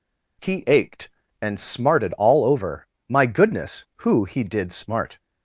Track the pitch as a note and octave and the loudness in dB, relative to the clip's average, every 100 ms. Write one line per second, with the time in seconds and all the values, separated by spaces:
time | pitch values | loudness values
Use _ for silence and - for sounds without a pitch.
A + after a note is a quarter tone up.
0 | _ _ _ _ - F#3+ - C#3+ G#2 - | _ _ _ _ -6 -4 4 4 2 -12
1 | - _ _ _ G#2+ G2+ - - B2+ D#3+ | -20 _ _ _ -6 -4 -6 -2 0 0
2 | G2 - G#2+ D3 A#2+ C#3 F#2 C#2+ _ _ | -2 0 2 4 2 0 -2 -8 _ _
3 | _ C3+ C3 G#2+ G#3+ A2 C#2+ - _ _ | _ 0 2 4 2 2 -8 -12 _ _
4 | A3+ D#3 F#2+ C3 G2+ G#2+ F2+ - - A2 | 0 2 0 -4 -2 -2 -4 -6 -4 -4
5 | D2 - _ _ | -4 -12 _ _